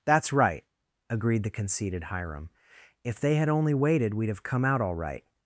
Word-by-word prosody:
"That's 155 -1 +4
right," 140 -1 +3 0.5
agreed 115 -1 +1
the 110 - -4
conceited 100 -4 -3
Hiram. 85 -5 -8 0.5
"If 120 -4 -6
they 145 +1 +3
had 155 0 +2
only 150 -1 +3
waited 135 -7 +2
we'd 110 0 -1
have 105 -2 -6
come 130 0 -1
out 135 -2 +3
all 90 -6 -1
right. 80 -5 -7
115 Hz, 185 wpm, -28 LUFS, 95-140 Hz, 0.5 s, That's